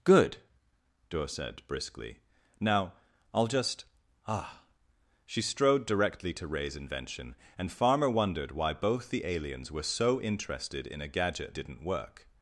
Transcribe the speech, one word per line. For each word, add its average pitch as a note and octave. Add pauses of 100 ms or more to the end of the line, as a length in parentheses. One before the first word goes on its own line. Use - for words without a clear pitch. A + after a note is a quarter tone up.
"Good!" F3 (720)
Dor D2+
said, B1+
briskly. A1+ (380)
"Now, G2+ (400)
I'll A2+
just... B2 (460)
Ah!" - (640)
She -
strode C#3
directly G2
to E2+
Ray's D2
invention, C2 (220)
and F#2
Farmer C3+
wondered F#2+
why D#2
both A2+
the -
aliens D2
were D2+
so B2
interested C#2+
in D2
a D2
gadget F2
didn't C#2+
work. D#2 (160)